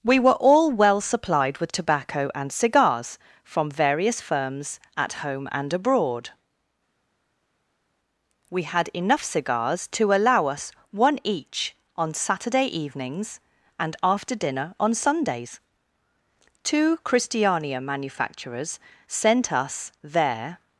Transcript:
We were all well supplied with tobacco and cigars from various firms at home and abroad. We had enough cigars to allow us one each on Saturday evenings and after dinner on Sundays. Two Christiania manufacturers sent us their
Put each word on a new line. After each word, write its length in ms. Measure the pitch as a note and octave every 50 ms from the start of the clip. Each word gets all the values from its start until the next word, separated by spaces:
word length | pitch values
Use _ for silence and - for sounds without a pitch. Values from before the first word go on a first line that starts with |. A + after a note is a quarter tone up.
| -
We 160 | A3+ C4 C4
were 180 | A#3+ C4 B3+
all 340 | - A#3+ C4 C#4+ D#4 E4 D#4
well 280 | B3+ G3+ G#3 G3+ G3+ G#3
supplied 600 | - - - A3+ - - E3 C#3+ C3+ C3+ C#3+ -
with 120 | E3+ -
tobacco 600 | - - E3 - D3+ C#3+ B2+ - - D3 C#3 C#3 -
and 180 | C#3+ C#3 C#3
cigars 680 | - - A#3 A#3 - C#4+ B3+ E3 B2 A#2 A#2+ - - _ _ - - _ _
from 260 | - - E3+ D#3 D3+
various 500 | C#3 D3+ D3+ C#3 C#3+ D#3 F#3+ A3+ A3+ -
firms 600 | - - D#3 C#3+ C3+ C3+ C3+ C#3 C#3+ - - - - _ _
at 240 | D#3 C#3 - - -
home 260 | - C#3+ C3+ C#3 C#3 -
and 200 | - C#3 C#3 C#3+ E3
abroad. 580 | F#3 F#3+ B3 C4+ A#3+ E3+ C3 A#2+ A#2 A#2+ - - _ _ _ _ _ _ _ _ _ _ _ _ _ _ _ _ _ _ _ _ _ _ _ _ _ _ _ _ _ _ _ _ _ _ _ _ _ _ _ _ _ _ _
We 100 | F3+ F#3
had 260 | D#3+ - - F3 E3+ - -
enough 300 | F3 F3+ G3+ C4+ D4+ -
cigars 640 | - - E3 C3+ - A#2+ A#2 A#2 B2+ D#3+ F3+ - -
to 260 | - - A3 G3+ G3+
allow 320 | G3 G#3 B3 B3+ G#3+ D#3+
us 240 | C#3 C#3 D3 - - - _ _ _
one 260 | - G3 A#3 C#4+ D4+ - _
each 520 | G#3 G#3 D3+ - _ - - - - - _ _ _ _
on 180 | - E3 D#3+ D#3
Saturday 520 | - - - G3 F#3 - A#3+ A3 C4 C4+
evenings 760 | C4 - E3 D3+ C#3+ - C3+ C3 B2+ C#3+ F3+ G#3+ - - - _ _ _ _ _ _ _ -
and 160 | E3 D#3+ D#3 - -
after 320 | F#3 G3 G3+ - - B3+
dinner 400 | G#3 F3+ C#3+ C3 C3+ C#3+ E3+ G3 -
on 160 | G3+ A3 A#3
Sundays. 680 | - - C#4 D4+ E4+ D4 E3+ B2+ A#2+ A#2+ - - - _ _ _ _ _ _ _ _ _ _ _ _ _ _ _ _ _ _ _ _
Two 360 | _ - - D4+ D#4 D#4+ E4 -
Christiania 840 | _ - C4 B3 - - - A3+ G#3 G3 F3+ D#3+ D3+ C#3+ C3+ B2+
manufacturers 1000 | C3 C#3 C#3 C#3 C#3 C3+ - - A#2+ - - - - C#3 A#2+ A#2+ B2+ A#2+ - - _ - - _ _
sent 460 | _ - - - G#3+ A#3 B3+ A#3+ - D#3+
us 400 | B2+ C3+ C#3 - - - - _ _ -
their 560 | D3+ D3 D#3+ D#3 C#3 A#2 A2 A2+ D3 F3+ _ _ _ _